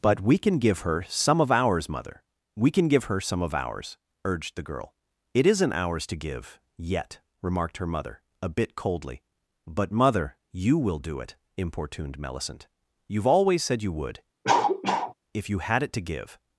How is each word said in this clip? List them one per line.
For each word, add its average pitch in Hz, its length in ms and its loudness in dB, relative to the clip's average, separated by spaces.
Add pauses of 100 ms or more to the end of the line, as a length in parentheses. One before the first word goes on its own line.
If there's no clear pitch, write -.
"But 104 180 4
we 107 180 4
can 190 200 2
give 110 220 4
her 85 240 0
some - 360 2
of 135 120 2
ours, 117 360 2
mother, - 360 -10 (320)
we 120 160 4
can 170 160 4
give 139 180 4
her 95 160 -2
some 90 220 -2
of 80 100 -2
ours," 60 460 -6 (260)
urged 87 300 -2
the 87 80 -8
girl. 69 320 -10 (400)
"It 131 120 6
isn't 185 280 4
ours 85 320 -2
to - 100 -6
give, 73 420 -10 (200)
yet," 85 420 -6 (220)
remarked 90 340 -2
her 92 100 -6
mother, 73 360 -6 (180)
a 92 80 -4
bit - 280 -2
coldly. 69 440 -4 (460)
"But, 90 260 -2
mother, 110 460 2 (140)
you 104 260 2
will 95 220 0
do 71 200 -6
it," - 160 -12 (220)
importuned 78 600 -6
Mellicent. 67 480 -10 (420)
"You've 104 180 -2
always 180 360 4
said 117 200 -2
you 98 100 -2
would, 71 300 -6 (1120)
if 104 160 -4
you 101 80 0
had 110 240 0
it 147 120 -6
to 113 60 -4
give." 80 380 -8 (200)